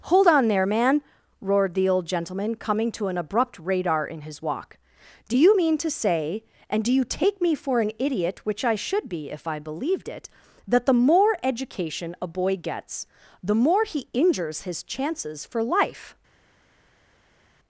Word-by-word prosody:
"Hold 375 +2 +6
on 290 -8 +7
there, 195 -3 +3
man," 245 +8 +3 0.4
roared 195 -2 +1
the 190 0 +2
old 185 -2 +1
gentleman, 185 +6 -3
coming 225 +1 -1
to 205 - -3
an 180 -2 -2
abrupt 225 - -1
radar 175 -3 0
in 165 -2 -10
his 150 0 -12
walk, - - -6 0.5
"do 245 - +2
you 375 +10 +7
mean 325 -4 +3
to 320 +2 -2
say, 205 - -1 0.3
and 215 +1 0
do 235 - +1
you 260 0 +3
take 390 - 0
me 345 -3 +2
for 265 -4 -1
an 215 -1 0
idiot, 220 -9 -2
which 215 +3 -2
I 230 -2 +3
should 390 - -2
be 155 -5 -7
if 150 +2 -11
I 155 -1 -2
believed 165 - -4
it, - - -11 0.4
that 245 0 +3
the 265 - +5
more 350 - +5
education 185 - -4
a 180 - -4
boy 185 +3 -1
gets, 170 - -7 0.3
the 210 +3 0
more 335 - +4
he 300 - -6
injures 185 - +1
his 180 -4 -6
chances 265 - -5
for 230 -2 -2
life?" 365 - -1
220 Hz, 175 wpm, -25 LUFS, 180-275 Hz, 0.5 s, on